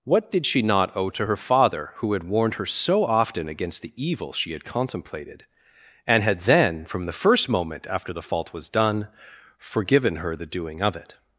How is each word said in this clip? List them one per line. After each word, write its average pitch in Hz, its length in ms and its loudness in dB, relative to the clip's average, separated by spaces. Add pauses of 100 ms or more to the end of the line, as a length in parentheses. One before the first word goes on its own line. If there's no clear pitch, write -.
What 196 280 2
did 170 160 0
she - 160 2
not 98 340 4
owe 95 160 -2
to 104 160 -4
her 107 100 0
father, 101 600 2
who 107 180 -2
had 92 100 -2
warned 110 320 0
her 98 100 -6
so 190 400 0
often 110 420 0
against 85 340 -6
the - 140 -16
evil 120 380 -6
she - 180 -6
had 76 140 -10
contemplated, 85 800 -6 (600)
and 113 160 4
had 101 200 0
then, 95 440 4
from 90 200 -6
the 85 80 -6
first - 340 2
moment 85 400 -2
after 92 240 -6
the 85 100 -8
fault 82 320 -6
was 82 160 -10
done, 107 380 0 (500)
forgiven 113 600 0
her 82 180 -4
the 80 100 -10
doing 80 360 -8
of 101 140 2
it? - 220 -16 (220)